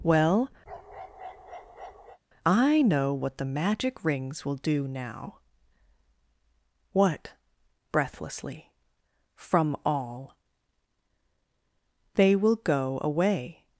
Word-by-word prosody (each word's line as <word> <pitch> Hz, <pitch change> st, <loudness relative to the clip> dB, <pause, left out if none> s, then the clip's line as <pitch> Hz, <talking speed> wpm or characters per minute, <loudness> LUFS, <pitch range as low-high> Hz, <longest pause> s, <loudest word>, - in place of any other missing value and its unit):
Well, 165 Hz, +10 st, +4 dB, 2.0 s
I 265 Hz, -, +5 dB
know 140 Hz, -, +3 dB
what 135 Hz, -1 st, -4 dB
the 135 Hz, -, -5 dB
magic 205 Hz, -, -2 dB
rings 140 Hz, -2 st, -3 dB
will 140 Hz, 0 st, -3 dB
do 140 Hz, 0 st, -2 dB
now." 125 Hz, -4 st, -10 dB, 1.5 s
"What?" 190 Hz, -5 st, +1 dB, 0.6 s
breathlessly, -, -, -4 dB, 0.6 s
from 155 Hz, -4 st, 0 dB
all. 135 Hz, -3 st, -4 dB, 1.8 s
"They 195 Hz, 0 st, +6 dB
will 220 Hz, +3 st, +4 dB
go 135 Hz, -10 st, -1 dB
away. 170 Hz, 0 st, -1 dB
155 Hz, 80 wpm, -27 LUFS, 135-195 Hz, 2.0 s, They